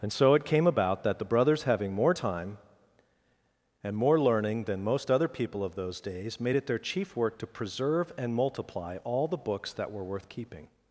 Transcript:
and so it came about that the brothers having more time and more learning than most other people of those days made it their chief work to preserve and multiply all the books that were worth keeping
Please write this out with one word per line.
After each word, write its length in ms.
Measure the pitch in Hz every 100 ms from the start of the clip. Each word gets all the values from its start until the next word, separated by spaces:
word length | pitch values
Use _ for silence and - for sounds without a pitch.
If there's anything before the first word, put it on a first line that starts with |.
and 100 | 104
so 220 | - 135
it 120 | 147
came 200 | 147 156
about 380 | 170 123 92 95
that 160 | 107 98
the 60 |
brothers 380 | 98 117 131 151
having 300 | 131 104 101
more 200 | 98 139
time 460 | 180 113 87 90 104 - _ _ _ _ _ _ _ _ _ _ _
and 140 | 101 104
more 220 | 127 156
learning 460 | 131 113 107 113
than 180 | 107 95
most 280 | 104 135 -
other 160 | 135 160
people 360 | - 110 101
of 120 | 95
those 260 | 90 92 90
days 380 | 101 90 107 -
made 180 | 120
it 120 | 135 131
their 120 | 117
chief 380 | - 190 196 120
work 220 | 113 -
to 80 | -
preserve 680 | - 107 - 135 165 170 -
and 180 | 123
multiply 600 | 117 135 - - 95 87 92
all 220 | 117 123 156
the 100 | 170
books 360 | 107 98 -
that 180 | - 101
were 140 | 104
worth 240 | 92 98 -
keeping 400 | - 117 82 67 _ _